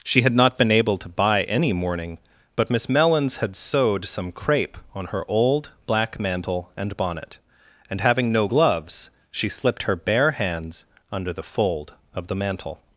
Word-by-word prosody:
She 130 - +5
had 130 -1 +3
not 125 +1 +5
been 120 -4 +4
able 110 -2 +4
to 90 - -14
buy 100 +3 +2
any 165 -8 +1
mourning, 85 -2 -4 0.4
but - - 0
Miss 120 -2 0
Mellins 150 -1 +3
had 100 -4 -4
sewed 105 -6 +2
some 90 0 -2
crape - - -1 0.2
on - - -8
her - - -5
old 130 +7 +1
black 110 0 -1
mantle 90 -2 -4
and 100 0 -6
bonnet, 85 -4 -5 0.5
and 95 0 -5
having 120 0 +3
no 110 -2 +2
gloves 100 - +1 0.2
she - - -2
slipped - - 0
her 95 - 0
bare 115 - +2
hands 85 - -5 0.3
under 90 -2 -5
the - - -9
fold 75 - -3 0.2
of 90 -1 -8
the - - -4
mantle. 100 -1 -5
100 Hz, 175 wpm, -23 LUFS, 90-125 Hz, 0.5 s, She